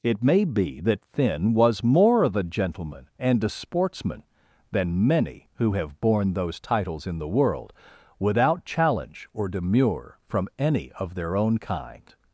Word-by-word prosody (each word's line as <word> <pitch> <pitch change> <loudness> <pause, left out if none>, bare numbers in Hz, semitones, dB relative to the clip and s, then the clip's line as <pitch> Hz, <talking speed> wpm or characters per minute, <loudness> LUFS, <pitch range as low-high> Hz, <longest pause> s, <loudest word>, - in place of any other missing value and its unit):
It 115 -1 0
may 185 +11 +5
be 100 - -2
that - - 0
Finn 100 +9 0
was 115 -2 +4
more 205 - +6
of 100 - +1
a 100 - +1
gentleman 85 -4 -5
and 125 -3 +2
a 105 - +1
sportsman 180 - -4 0.5
than 90 +2 +1
many 160 +4 0
who 115 -3 +1
have 75 -7 -5
borne 105 -4 +2
those 85 -2 -4
titles 95 -10 -3
in 85 -3 -5
the 75 -1 -7
world - - 0 0.4
without 120 - +2
challenge 165 -1 -1
or 105 -2 -3
demur 100 +7 0
from 95 0 -2
any 145 0 0
of 95 -1 -8
their 90 +1 -4
own 110 +2 +2
kind. - - -9
105 Hz, 160 wpm, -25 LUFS, 90-125 Hz, 0.5 s, more